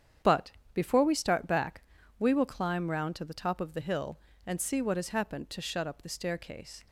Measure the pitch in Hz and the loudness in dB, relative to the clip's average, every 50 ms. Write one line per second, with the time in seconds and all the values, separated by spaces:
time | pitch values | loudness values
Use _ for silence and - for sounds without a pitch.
0 | _ _ _ - _ 190 160 - - - - - _ - - 180 170 - - 254 | _ _ _ 4 _ 6 6 6 2 -10 -20 -20 _ -6 -4 -4 0 4 6 6
1 | 285 311 320 - - - 175 - - - 175 156 135 - - - - _ - - | 6 6 2 2 2 2 2 2 2 0 0 0 0 -2 -8 -14 -20 _ -20 -20
2 | - - _ _ 214 247 269 285 262 - - - 190 175 175 175 175 165 160 156 | -20 -20 _ _ 4 4 6 4 2 0 0 -4 -2 0 0 0 0 0 -2 -2
3 | 156 160 170 - 165 156 160 - - 180 180 - 180 156 156 165 151 175 185 143 | -2 -4 -4 -6 -8 -10 -10 -4 -2 -2 -2 -2 -4 -6 -4 -6 -4 -2 -2 -2
4 | 139 - - - - - - _ - - 185 180 - - 277 269 247 214 185 180 | -2 -6 -8 -12 -18 -20 -20 _ -6 -6 -4 -4 -2 -2 0 0 0 0 0 0
5 | 175 - - 220 208 - - 143 143 - - - - - - 175 160 151 143 - | -2 -2 -2 -4 -4 -4 -6 -10 -10 -10 -10 -8 -8 -4 -4 -4 -4 -4 -8 -10
6 | - 165 - - - 175 170 165 - - - - - - - - - - | -10 -10 -10 -4 -4 -4 -4 -4 -8 -12 -14 -14 -14 -16 -18 -18 -20 -20